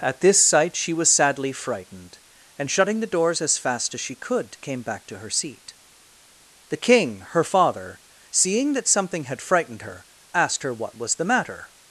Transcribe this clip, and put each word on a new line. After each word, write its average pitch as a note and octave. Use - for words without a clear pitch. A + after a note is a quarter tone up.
At C3
this F#3+
sight E3
she -
was D#3+
sadly C#3
frightened, F#2+
and C#3+
shutting G3+
the A3
doors E3+
as D3+
fast B2
as B2
she -
could F#3
came C3
back A2
to G#2
her G#2
seat. -
The D3+
king, D3+
her E3
father, G#2+
seeing A#3+
that C4
something F#3
had B2+
frightened C3
her, F#2
asked D#3+
her C3
what A2+
was A2+
the E3
matter. F3